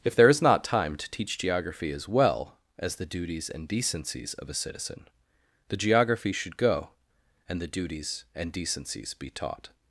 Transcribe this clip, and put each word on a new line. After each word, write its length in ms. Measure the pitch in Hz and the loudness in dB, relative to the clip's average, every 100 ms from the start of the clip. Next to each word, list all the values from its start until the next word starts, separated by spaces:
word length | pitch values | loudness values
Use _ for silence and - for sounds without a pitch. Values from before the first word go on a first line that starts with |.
If 120 | - | 2
there 140 | - 117 | 8 8
is 120 | 147 | 10
not 220 | 156 107 | 6 4
time 320 | - 113 78 76 | 2 0 0 -4
to 120 | - | -8
teach 260 | - 104 - | -6 -6 -2
geography 540 | 92 90 85 82 80 | -2 -2 -4 -6 -6
as 160 | 71 85 | -6 0
well 500 | 117 127 62 65 _ _ - | 4 4 2 -8 _ _ -8
as 160 | 90 | -6
the 100 | - | -6
duties 440 | 87 87 85 82 - | -8 -6 -4 -6 -6
and 180 | 80 80 | -10 -4
decencies 680 | 110 123 80 73 64 - | -2 -2 -4 -6 -8 -10
of 140 | - - | -10 -8
a 40 | |
citizen, 540 | 73 - - - - - _ _ _ _ _ _ | -6 -6 -8 -10 -12 -16 _ _ _ _ _ _
the 80 | 98 | -2
geography 540 | 107 113 120 117 101 | 4 6 6 2 0
should 260 | 92 90 - | -2 -6 2
go, 320 | 120 78 82 _ _ _ _ _ - | 2 2 -4 _ _ _ _ _ -8
and 140 | 90 | -6
the 60 | 82 | -4
duties 580 | 92 87 80 76 - - | -6 -6 -6 -8 -10 -10
and 180 | 78 85 | -8 -6
decencies 640 | 92 80 - 69 - - | -4 -4 -6 -6 -10 -10
be 160 | - 67 | -12 -12
taught. 400 | - - - - _ _ | -6 -6 -8 -14 _ _